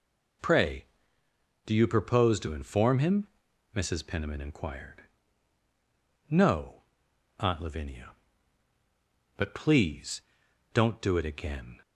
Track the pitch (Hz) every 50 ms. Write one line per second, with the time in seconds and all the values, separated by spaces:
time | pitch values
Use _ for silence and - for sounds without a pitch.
0 | _ _ _ _ _ _ _ _ - - 170 139 95 73 67 69 - _ _ _
1 | _ _ _ _ _ _ _ _ _ _ _ _ _ - 110 107 113 110 - 110
2 | 92 - 120 123 120 117 110 90 - 82 76 69 69 - - 104 107 120 135 127
3 | 143 175 196 208 202 _ _ _ _ _ _ _ _ _ - 101 90 - 92 80
4 | - - - 85 78 76 76 71 71 73 - - - 76 69 67 65 - - -
5 | - _ _ _ _ _ _ _ _ _ _ _ _ _ _ _ _ _ _ _
6 | _ _ _ _ _ _ 151 175 202 160 95 78 71 67 - - _ _ _ _
7 | _ _ _ _ _ _ _ - 107 95 85 78 85 82 73 80 76 69 64 60
8 | 58 - - _ _ _ _ _ _ _ _ _ _ _ _ _ _ _ _ _
9 | _ _ _ _ _ _ _ - 101 - - - - 151 156 135 98 78 71 62
10 | - - - - _ _ _ _ _ _ _ _ _ _ _ 120 110 113 101 -
11 | - 101 90 85 76 78 73 - - 76 71 69 58 60 62 - _ _ _